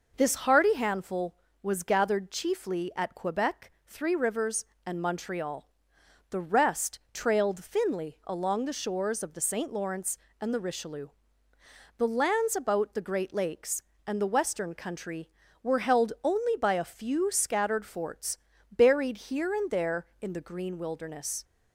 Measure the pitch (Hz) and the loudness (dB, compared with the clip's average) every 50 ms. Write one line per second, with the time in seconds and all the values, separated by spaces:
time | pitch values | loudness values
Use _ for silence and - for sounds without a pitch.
0 | _ _ _ - 269 254 - - - 254 262 285 339 415 440 269 233 214 196 190 | _ _ _ 2 2 2 2 -2 2 4 6 6 6 4 2 2 0 -2 -2 -2
1 | 180 - 185 180 180 175 _ _ _ _ _ _ - 196 196 185 170 - 208 190 | -6 -4 -4 -4 -4 -4 _ _ _ _ _ _ -4 -4 -2 -2 2 2 4 4
2 | 202 196 208 196 190 190 - - - 339 370 - - 190 180 175 175 180 - - | 4 4 2 -2 -2 -6 -8 -4 -2 -2 -2 -2 -2 -4 -2 -2 -2 -4 -4 -4
3 | 180 - - - - 180 165 202 214 277 - _ - - _ _ _ _ - - | -6 -6 -6 -6 -6 -4 0 0 0 0 -2 _ -18 -20 _ _ _ _ -10 -4
4 | 294 320 359 320 254 226 208 226 220 220 220 - - _ _ _ _ 185 180 175 | -2 0 0 2 0 0 0 0 -2 -2 -2 -6 -8 _ _ _ _ -6 -4 -2
5 | 170 175 175 175 - - 185 175 156 151 147 139 _ _ _ _ _ _ _ _ | -2 -2 -2 -2 -6 -6 -6 -6 -4 -6 -8 -10 _ _ _ _ _ _ _ _
6 | _ _ _ _ _ _ - 185 175 156 185 247 294 254 170 - - - - - | _ _ _ _ _ _ -6 -6 -2 4 6 6 6 6 2 -2 -6 -6 -8 -12
7 | _ _ _ - - 240 214 214 202 202 196 190 - - - 403 480 381 233 175 | _ _ _ -2 2 4 4 4 4 2 0 -4 -10 -2 0 2 2 2 0 -2
8 | 156 156 - _ _ - 190 175 185 190 196 220 254 285 277 - - 220 185 185 | -4 -8 -10 _ _ -8 -6 -2 0 0 0 0 -2 -4 -4 -4 -4 -4 -2 -2
9 | 190 208 226 - 202 160 - 175 - - 202 226 320 - - 208 196 190 190 190 | -2 -2 -2 -4 -6 -8 -6 -4 -4 -2 -2 -2 -4 -4 -4 -4 -4 -4 -4 -4
10 | 190 - - _ _ _ _ _ 220 226 240 233 185 185 170 - - 160 151 147 | -6 -6 -8 _ _ _ _ _ -4 -2 -2 -2 -2 -4 -6 -6 -10 -10 -10 -10
11 | 143 143 _ _ _ _ _ _ _ _ _ _ _ - - - - - _ - | -10 -12 _ _ _ _ _ _ _ _ _ _ _ -20 -20 -20 -20 -20 _ -2
12 | 233 226 226 240 277 339 415 453 453 453 - 381 254 214 202 202 214 - _ 214 | 0 0 2 2 2 4 4 2 2 0 0 -2 0 2 2 2 2 0 _ -8
13 | 170 - 190 190 190 - - 202 190 165 - _ - - - - _ _ _ _ | -4 -2 -2 -2 -2 -2 -2 -2 -2 -2 -4 _ -8 -6 -6 -6 _ _ _ _
14 | _ - 208 208 202 190 202 262 330 - - - 196 170 170 - - 185 170 - | _ -6 -2 -2 0 2 2 2 2 0 -4 -4 -6 -6 -8 -8 -8 -8 -8 -8
15 | - 175 165 160 160 _ _ _ _ _ _ _ - 233 262 247 202 247 254 240 | -8 -8 -8 -8 -10 _ _ _ _ _ _ _ 0 0 0 2 4 4 6 6
16 | 233 220 - _ - 294 381 427 480 480 453 320 226 202 190 175 170 - - - | 6 2 0 _ 0 0 2 2 2 0 0 2 2 2 2 2 0 -4 -8 -10
17 | 220 233 269 320 370 403 392 - - - 226 208 202 208 220 220 208 - - 175 | -4 -2 0 0 0 2 0 0 -2 0 0 0 2 2 0 -2 -4 -6 -8 -6
18 | 165 - - _ - - - _ _ _ _ _ _ _ 202 - 240 254 277 294 | -6 -6 -8 _ -8 -8 -8 _ _ _ _ _ _ _ 6 8 8 8 8 6
19 | 277 254 233 - - - 262 285 330 359 403 427 415 330 220 185 170 165 165 175 | 2 -2 -4 -8 -8 -6 -4 -2 -2 -2 0 -2 -2 0 0 0 0 0 -2 -2
20 | 170 _ _ _ - 196 175 170 156 - 175 180 185 185 180 170 170 160 165 156 | -6 _ _ _ -8 -6 -6 -8 -8 -8 -8 -6 -6 -6 -6 -6 -6 -6 -6 -8
21 | 160 160 156 143 143 - - - - _ _ _ _ _ | -8 -12 -12 -10 -8 -8 -8 -8 -10 _ _ _ _ _